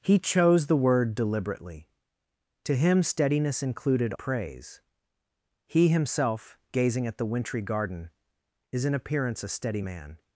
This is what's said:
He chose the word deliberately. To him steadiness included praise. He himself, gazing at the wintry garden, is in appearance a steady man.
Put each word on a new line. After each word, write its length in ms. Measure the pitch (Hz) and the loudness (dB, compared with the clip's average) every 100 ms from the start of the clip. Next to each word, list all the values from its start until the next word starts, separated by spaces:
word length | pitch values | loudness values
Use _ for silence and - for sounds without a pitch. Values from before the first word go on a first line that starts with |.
He 140 | - 196 | 4 2
chose 480 | - 190 175 175 | 4 4 6 4
the 160 | 147 151 | 4 2
word 320 | 127 127 117 | 4 4 2
deliberately. 760 | 107 107 107 98 - 90 78 - _ _ _ _ _ _ _ | 0 0 0 -4 -8 -10 -14 -18 _ _ _ _ _ _ _
To 120 | - | -2
him 280 | 131 170 185 | 2 4 4
steadiness 580 | 170 - 143 147 147 135 | 2 0 2 2 0 -2
included 540 | 135 123 143 127 117 | -6 -2 0 2 0
praise. 680 | - - 127 82 64 60 - _ _ _ _ _ _ _ _ _ | -4 -6 -4 -6 -10 -18 -20 _ _ _ _ _ _ _ _ _
He 200 | 160 170 | 2 4
himself, 720 | 165 147 - 127 110 - - _ | 4 0 -2 -2 -4 -10 -20 _
gazing 340 | 127 127 120 120 | 0 0 0 -4
at 100 | - | -4
the 80 | 113 | -4
wintry 360 | 120 113 120 | -2 -4 -6
garden, 480 | 101 107 101 90 82 _ _ _ _ _ _ | -4 -4 -4 -6 -12 _ _ _ _ _ _
is 100 | 127 | -4
in 100 | 139 | -2
appearance 480 | 139 - 147 127 113 | -2 -2 -2 -2 -4
a 60 | 98 | -8
steady 340 | - 120 107 | -6 -4 -4
man. 380 | 95 90 73 80 _ | -6 -10 -14 -18 _